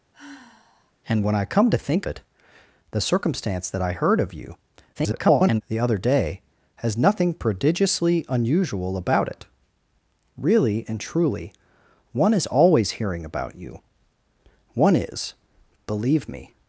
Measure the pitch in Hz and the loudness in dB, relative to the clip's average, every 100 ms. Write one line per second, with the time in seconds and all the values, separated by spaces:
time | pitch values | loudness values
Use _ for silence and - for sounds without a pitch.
0 | _ _ 285 277 - - _ _ _ _ | _ _ -20 -20 -20 -20 _ _ _ _
1 | - 110 104 104 98 - 233 - - 170 | -2 0 0 0 0 2 2 2 0 -2
2 | - - _ _ _ - _ _ _ 110 | -2 -10 _ _ _ -20 _ _ _ -4
3 | - 185 175 127 110 92 - 95 92 87 | 0 0 0 -4 -4 -4 -4 -2 -2 0
4 | 160 214 95 80 - - _ - _ - | 0 2 0 -6 -14 -16 _ -20 _ -6
5 | 95 - 196 139 95 113 _ 113 120 101 | -4 0 4 4 4 2 _ -2 0 0
6 | 120 139 80 95 _ _ _ _ 120 107 | 2 2 0 -6 _ _ _ _ -4 2
7 | 156 214 180 165 117 95 143 165 196 - | 2 2 -2 0 -2 0 0 2 0 0
8 | 170 175 - 123 117 170 175 92 92 95 | 0 0 0 -2 0 0 0 -4 -4 -4
9 | 90 165 - - - _ _ _ _ _ | 0 0 0 -8 -18 _ _ _ _ _
10 | _ _ _ - 131 220 127 107 - 110 | _ _ _ -4 2 2 2 0 -4 -8
11 | - 165 165 98 90 _ _ _ _ _ | -4 0 0 0 -8 _ _ _ _ _
12 | _ 117 185 214 - 123 175 147 101 - | _ 0 2 2 0 4 6 6 2 -2
13 | 107 85 78 67 65 90 78 - _ _ | -4 -4 -6 -6 -8 -10 -14 -14 _ _
14 | _ _ _ _ _ _ _ - 170 151 | _ _ _ _ _ _ _ 2 4 4
15 | 82 - - - _ _ _ _ - 104 | 0 -8 -10 -14 _ _ _ _ -6 -4
16 | 120 151 - 65 - _ | 0 0 -2 -14 -16 _